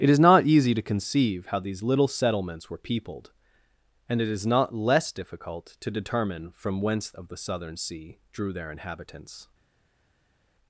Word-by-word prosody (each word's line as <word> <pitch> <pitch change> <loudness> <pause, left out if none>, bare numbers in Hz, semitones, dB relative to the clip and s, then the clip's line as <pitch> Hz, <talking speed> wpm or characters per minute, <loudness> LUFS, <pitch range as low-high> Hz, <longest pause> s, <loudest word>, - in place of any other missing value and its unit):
It 140 - +5
is 145 0 +7
not 175 -1 +9
easy 145 -6 +6
to 110 - -2
conceive 100 -1 -1
how 100 - -1
these 95 +1 -9
little 135 +4 +3
settlements 95 -11 -2
were - - -10
peopled, 115 -2 -7 0.8
and 120 -1 0
it 115 - 0
is 105 0 -4
not 125 +2 +2
less 110 -1 +2
difficult - - -12
to - - -7
determine 100 -6 -4
from 95 -1 -5
whence 110 0 -2
of 90 -3 -16
the 90 - -14
Southern 85 -4 -8
Sea 85 -2 -9
drew 100 -2 -6
their 85 -4 -9
inhabitants." 75 - -14
105 Hz, 165 wpm, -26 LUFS, 90-120 Hz, 0.8 s, not